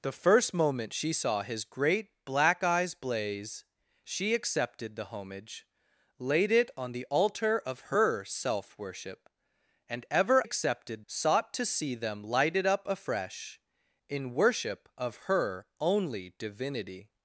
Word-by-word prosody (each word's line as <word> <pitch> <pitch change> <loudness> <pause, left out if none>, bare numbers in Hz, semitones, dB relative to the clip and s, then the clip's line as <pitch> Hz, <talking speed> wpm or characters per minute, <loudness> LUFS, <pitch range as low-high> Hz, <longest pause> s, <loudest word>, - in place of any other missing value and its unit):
The 135 - -2
first 200 - +5
moment 140 - 0
she 160 +1 -1
saw 105 -9 0
his 110 0 -5
great 155 - +1 0.2
black 155 +7 +4
eyes 175 0 +2
blaze, 105 -4 -5 0.4
she 210 +4 -1
accepted 120 - -1
the 110 -1 -6
homage, 100 +1 -11 0.5
laid 155 +11 +2
it 235 +1 +5
on 125 -1 -6
the 125 +1 -7
altar 215 +8 +2
of 130 - -9
her - - +3
self - - -4
worship, - - -11 0.6
and 120 0 -7
ever 255 +6 +5
accepted 120 - -3
sought 160 +8 +2
to 245 - -1
see 150 - 0
them 110 -3 -5
lighted 145 - +2
up 195 +1 +2
afresh 180 - -5 0.5
in 135 -3 -5
worship - - +2
of 120 -3 -6
her 100 - 0
only 150 - -1
divinity. 110 -3 -7
135 Hz, 135 wpm, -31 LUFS, -, 0.6 s, first